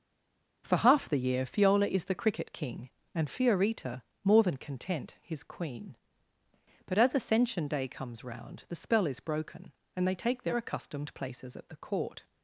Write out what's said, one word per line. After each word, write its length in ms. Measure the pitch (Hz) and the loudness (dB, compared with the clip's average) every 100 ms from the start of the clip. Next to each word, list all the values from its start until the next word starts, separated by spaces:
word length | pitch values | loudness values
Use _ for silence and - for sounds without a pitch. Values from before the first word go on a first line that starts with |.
| _ _ _ _ _ _ | _ _ _ _ _ _
For 120 | - 175 | 0 4
half 340 | 226 285 - | 6 6 4
the 80 | 143 | 0
year 260 | 127 127 | 2 0
Fiola 420 | 131 - 196 202 202 | 0 4 4 4 2
is 180 | 190 | 0
the 100 | - | -2
Cricket 360 | 185 220 - - | 0 0 0 -8
King, 380 | - 135 113 127 _ _ | -6 -6 -6 -12 _ _
and 160 | 170 151 | -4 -2
Fiorita, 720 | - 254 190 208 220 - 123 _ _ | 2 2 4 2 0 -6 -8 _ _
more 200 | 196 220 | 4 6
than 140 | 190 139 | 6 -2
content, 600 | - 135 - 160 113 - | -8 -8 -4 -4 -6 -16
his 220 | _ 165 | _ -10
Queen. 520 | - - 165 120 151 123 _ _ _ _ _ _ _ _ - | -10 -6 -6 -6 -10 -16 _ _ _ _ _ _ _ _ -2
But 100 | 190 | 4
as 160 | 254 | 4
Ascension 540 | 262 - 226 240 - 147 | 2 2 2 2 0 -2
day 200 | 147 135 | -2 -4
comes 380 | - 123 117 | -6 -8 -8
round, 400 | 123 117 - 165 - | -10 -10 -10 -14 -10
the 60 | |
spell 300 | 175 - 220 | -12 0 2
is 140 | 170 127 | 2 -2
broken, 540 | - 156 151 - - _ _ | -2 -4 -4 -10 -18 _ _
and 120 | - 185 | -2 -2
they 80 | |
take 260 | 185 226 254 | 0 -2 -2
their 160 | 165 240 | -2 -4
accustomed 560 | - 143 - 143 147 | -4 -6 -6 -8 -8
places 420 | - 131 127 127 | -6 -8 -8 -10
at 140 | - - | -12 -14
the 80 | 156 | -16
Court. 460 | - 190 - - _ _ | -6 -4 -4 -8 _ _